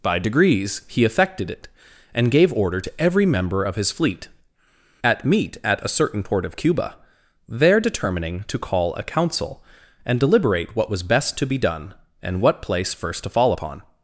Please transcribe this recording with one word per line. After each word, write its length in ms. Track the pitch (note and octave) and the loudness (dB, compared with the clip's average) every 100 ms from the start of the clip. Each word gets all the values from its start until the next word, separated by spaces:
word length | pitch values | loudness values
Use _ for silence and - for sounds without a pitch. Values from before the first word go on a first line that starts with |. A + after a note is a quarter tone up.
By 180 | G2 F2 | 0 0
degrees 640 | G#2 B2+ F#3+ G#2+ F#2+ - - | 0 2 4 2 -2 -10 -6
he 180 | - | 2
effected 460 | A2+ - F#3 - F2+ | 2 4 0 -2 -8
it, 180 | - - _ - - _ | -8 -16 _ -20 -20 _
and 180 | A#2 A#2+ | 0 2
gave 220 | C#3 F3 | 4 4
order 280 | B2+ F#2+ F#2 | 4 0 -2
to 140 | - - | -6 0
every 260 | E3+ F#3 | 2 4
member 380 | G3 G#2 F2+ F#2+ | 2 2 0 -2
of 120 | G2 | -2
his 160 | F#2 G2+ | -2 -4
fleet 380 | - D#3+ F2+ - _ _ _ _ _ _ _ | 0 -2 -2 -14 _ _ _ _ _ _ _
at 220 | A#2+ A2 | 0 0
meet 320 | B2+ G#3 - - | 2 2 0 -4
at 200 | G#2+ G2+ | -2 -2
a 40 | - | -2
certain 340 | - D3+ G#2 | 0 0 -2
port 220 | - G2+ | -2 -2
of 120 | F2 - | -2 -2
Cuba, 400 | D#3+ D3 - - _ _ _ _ - | 0 0 -4 -12 _ _ _ _ -14
there 320 | A#2 D#3 G#3+ | 2 4 4
determining 640 | A3 - G#2 F2+ E2 F2+ G#2 | 2 -2 -4 -2 -4 -8 -6
to 100 | - | -8
call 340 | - F#2 F2 | -2 -2 0
a 80 | - | -4
council, 600 | - D#3 E3+ - - - - - _ _ | -4 -2 -2 -2 -8 -10 -20 -20 _ _
and 140 | - B2 | -4 0
deliberate 560 | C3+ A3 C3+ F2 E2+ | 4 4 4 0 -2
what 140 | A2 G#2+ | -4 -2
was 140 | G2+ | -4
best 340 | F2 A#2+ - - | 0 0 0 -4
to 100 | C3+ | -4
be 100 | C3+ | 0
done, 380 | G2 D#2+ G2 - _ _ | -2 -2 -12 -18 _ _
and 200 | F#2+ F#2 | -6 2
what 200 | B2 - | 2 0
place 320 | - F2+ F#2+ | -2 -2 -2
first 300 | - E2+ - | -6 -8 -6
to 60 | G2 | -4
fall 240 | A#2 B2 | 0 2
upon. 320 | F2+ D2+ C#2 - _ | 0 -6 -12 -20 _